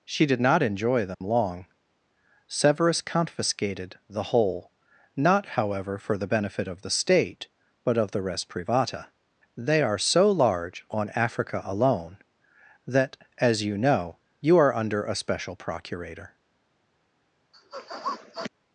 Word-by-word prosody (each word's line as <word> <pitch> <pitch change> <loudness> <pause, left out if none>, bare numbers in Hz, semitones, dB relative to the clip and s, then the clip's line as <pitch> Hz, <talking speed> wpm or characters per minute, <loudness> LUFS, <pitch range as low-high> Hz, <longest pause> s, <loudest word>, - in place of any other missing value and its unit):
she 160 - +2
did 130 -4 +1
not 130 +2 +5
enjoy 115 +2 +1
them 95 0 -10
long; 100 -5 -1 0.8
Severus 165 +3 +3
confiscated 105 - -3
the - - -6
whole, - - +1 0.4
not, 190 +8 +3
however, 100 -1 -3
for 100 +1 -3
the 100 +1 -5
benefit 100 -1 -2
of 95 0 -10
the - - -11
state, - - +2 0.4
but 120 -2 +1
of 105 -4 +1
the 105 - -3
res 95 -2 -3
privata. - - -2 0.5
They 150 +6 +2
are 105 -7 +1
so 190 - +5
large 90 - 0
on 105 -1 -3
Africa - - -2
alone, 100 -4 0 0.7
that, 130 +2 +1 0.2
as 115 -4 +3
you 105 -1 -3
know, 105 -9 +1 0.2
you 170 +4 +6
are 140 -5 +6
under 105 -2 -2
a - - -4
special - - -4
procurator. 85 -2 -10
110 Hz, 130 wpm, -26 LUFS, 95-135 Hz, 0.8 s, you